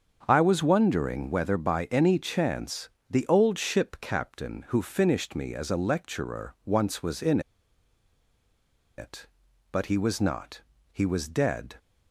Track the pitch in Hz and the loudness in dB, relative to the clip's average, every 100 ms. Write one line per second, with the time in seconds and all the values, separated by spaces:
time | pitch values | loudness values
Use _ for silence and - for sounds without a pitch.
0 | _ _ - 139 170 175 151 196 214 95 | _ _ 4 6 6 4 4 6 4 4
1 | 67 64 67 90 82 98 80 85 85 131 | 0 -4 -2 -2 0 0 0 -2 0 2
2 | 170 185 - - 147 64 58 - - _ | 4 2 -2 -2 -2 -2 -6 -12 -12 _
3 | _ 131 - 185 226 196 - 196 - - | _ -4 4 4 4 0 -2 -2 -2 -8
4 | - 90 - - 64 55 - 120 - - | -6 -4 -4 -10 -10 -10 -2 -2 -2 2
5 | 190 113 - - 65 58 78 87 95 160 | 2 2 -2 -8 -8 -8 -4 -2 0 -2
6 | - - 62 57 55 _ - 107 104 - | -4 -8 -6 -8 -12 _ 0 0 0 -2
7 | 87 73 160 135 - _ _ _ _ _ | -6 -2 0 0 -2 _ _ _ _ _
8 | _ _ _ _ _ _ _ _ _ - | _ _ _ _ _ _ _ _ _ -18
9 | - - - _ _ _ _ 95 - 101 | -16 -16 -20 _ _ _ _ -6 0 0
10 | 110 98 98 62 - - _ _ _ - | 0 0 0 -2 -10 -20 _ _ _ -2
11 | 95 87 76 80 139 60 62 - _ _ | 0 0 -2 -2 0 -2 -10 -20 _ _
12 | _ | _